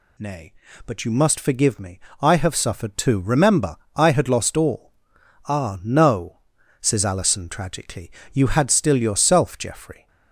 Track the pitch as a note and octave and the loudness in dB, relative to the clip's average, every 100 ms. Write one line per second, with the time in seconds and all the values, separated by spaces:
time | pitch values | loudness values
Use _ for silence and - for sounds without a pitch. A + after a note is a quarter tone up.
0 | _ _ G#2 F2+ D#2 _ _ - - G#2+ | _ _ -14 -12 -18 _ _ -20 -12 -8
1 | A#2 A#2 D3+ - - B2+ C#3 A2 F#2 F2 | -2 0 0 0 -2 2 0 0 -16 -18
2 | - - C#3+ E3+ D#3+ - B2 - G#2+ - | -20 -2 2 4 2 0 -4 -4 -8 -2
3 | - G#2 F#2 B2 G3+ F#3 F#2 - _ - | 0 0 0 4 4 4 0 -10 _ 0
4 | D#3+ C#3 B2+ B2 - D#3 D#3+ G#2+ _ _ | 2 2 0 0 0 0 -2 -4 _ _
5 | _ _ _ _ - C#3+ A#2+ F#2+ G#2 C#3 | _ _ _ _ -6 -4 -4 -6 -2 4
6 | D#3+ G2+ E2+ _ _ _ _ _ - A2 | 4 2 -6 _ _ _ _ _ -4 0
7 | G2+ F#2+ F2+ - E2+ - F#2 - - - | -2 -2 -2 -4 -6 -10 -12 -12 -14 -16
8 | E2+ - - C3+ C3+ D#3+ C3+ - D#3 C3+ | -16 -20 -8 0 2 2 2 0 2 0
9 | A2+ G2 - F3+ - - F2+ - - - | 0 0 4 4 2 -6 -14 -14 -20 -20
10 | _ _ _ | _ _ _